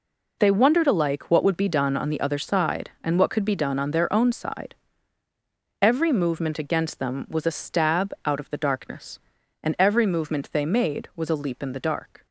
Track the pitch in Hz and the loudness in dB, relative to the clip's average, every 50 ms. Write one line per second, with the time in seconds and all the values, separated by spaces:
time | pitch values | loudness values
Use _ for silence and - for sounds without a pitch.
0 | _ _ _ _ _ _ _ _ 208 202 196 196 247 294 320 339 320 302 214 165 | _ _ _ _ _ _ _ _ 2 4 4 4 4 4 4 4 4 2 2 2
1 | 151 143 143 - - - 170 160 - 196 185 - 202 190 156 143 139 139 135 139 | 2 0 0 -4 0 2 2 4 4 4 2 2 -2 0 2 2 2 2 0 0
2 | 147 151 151 - - 143 143 139 - - 202 190 170 151 - 82 - - _ _ | -2 -2 -2 -2 -2 -2 -2 -4 -2 -2 0 0 0 0 -2 -4 -8 -10 _ _
3 | - 165 170 180 185 240 - 220 196 208 202 160 147 139 135 135 139 147 147 165 | -4 -2 2 2 2 2 2 -2 0 0 0 0 0 -2 0 -2 -2 0 0 0
4 | 170 - - 220 247 247 233 - - - - - - - - _ _ _ _ _ | 0 2 2 2 2 2 0 -2 -8 -8 -8 -8 -12 -14 -16 _ _ _ _ _
5 | _ _ _ _ _ _ _ _ _ _ _ _ _ _ _ _ 202 220 240 262 | _ _ _ _ _ _ _ _ _ _ _ _ _ _ _ _ 2 2 4 2
6 | 320 330 277 196 175 170 165 - 165 156 156 - 147 - 165 165 160 160 - _ | 0 2 2 2 2 0 0 0 -2 -4 -2 -4 -4 -2 0 0 0 -2 -4 _
7 | 139 127 131 139 - - 156 160 - 165 - - - - - 170 160 156 160 175 | -4 -4 -4 -6 -8 -4 -6 -2 -2 -2 -4 -4 -14 -4 -2 0 2 2 2 0
8 | 196 196 - _ _ 156 143 139 139 _ - 143 - 143 135 - - - - 160 | -2 -4 -8 _ _ -4 -2 -2 -4 _ -6 -4 -2 -2 -2 -2 -6 -14 -14 -14
9 | - - - - _ _ _ _ _ _ _ _ - 156 - - 185 202 208 233 | -14 -18 -18 -20 _ _ _ _ _ _ _ _ -4 -4 0 2 2 2 4 2
10 | 226 202 175 165 156 - 156 143 - - - 151 147 151 190 247 226 156 143 - | 2 2 0 -2 -2 -2 -4 -6 -6 -2 -2 -2 0 0 0 0 0 -2 -4 -6
11 | - - _ - 165 151 160 147 143 143 123 _ 143 135 127 135 - 160 151 - | -10 -10 _ -8 -2 -2 -2 -2 -2 -6 -6 _ -6 -6 -6 -4 -4 -4 -4 -4
12 | - _ _ - _ _ | -8 _ _ -20 _ _